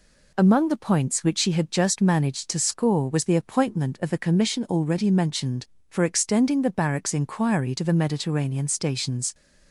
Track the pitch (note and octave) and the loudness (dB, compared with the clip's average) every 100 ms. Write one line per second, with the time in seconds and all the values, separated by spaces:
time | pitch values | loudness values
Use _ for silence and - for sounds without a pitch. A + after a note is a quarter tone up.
0 | _ _ _ - F#3+ A#3+ D#4+ C#4+ - F3 | _ _ _ 4 6 6 4 -2 0 0
1 | C3 - E3 - G3 E3 D#3+ - F#3+ - | 2 0 -2 0 0 0 0 0 0 2
2 | F#3+ E3+ C#3+ C3 - E3 - - A#3 F3+ | 2 4 0 -4 -8 -4 -4 0 0 0
3 | C3 D#3 - E3 - - C4+ E3+ C3+ C3 | 0 -2 0 0 0 -2 0 -2 -4 -4
4 | D#3+ - E3+ F3+ A3 - A3 F3 D3+ F3 | -4 -2 0 2 2 -2 -2 -2 0 0
5 | G#3 F#3 E3 - C3+ B2 - - _ - | 2 2 0 -2 -4 -6 -8 -20 _ -2
6 | E3+ - - G#3 C4 C#4+ B3 F#3 D#3 C#3+ | -2 -2 0 2 2 2 0 0 -2 -2
7 | - D3+ C#3+ - A3+ G3 C3 B2+ E3+ E3 | -2 -2 -4 -2 0 0 -2 -2 0 2
8 | D#3 D3 E3 D3+ C#3 C3+ C#3+ - D#3 C3 | 2 -2 -2 -2 -2 -2 -4 -2 -4 -2
9 | - B2 A#2+ - _ _ _ | -4 -4 -6 -10 _ _ _